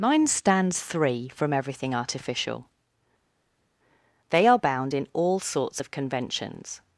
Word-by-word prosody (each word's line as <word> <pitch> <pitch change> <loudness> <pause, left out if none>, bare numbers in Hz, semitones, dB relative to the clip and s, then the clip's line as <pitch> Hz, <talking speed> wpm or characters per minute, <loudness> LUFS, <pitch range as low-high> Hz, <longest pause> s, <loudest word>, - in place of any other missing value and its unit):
Mine 295 +7 +5
stands 190 - +3
three 130 -7 -1
from 150 +2 -2
everything 135 -1 -3
artificial. 125 +1 -4 1.6
They 170 +7 +6
are 245 0 +9
bound 135 - 0
in 140 0 -2
all 180 +3 +2
sorts - - -3
of - - -8
conventions. 135 -4 -6
145 Hz, 120 wpm, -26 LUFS, 130-185 Hz, 1.6 s, are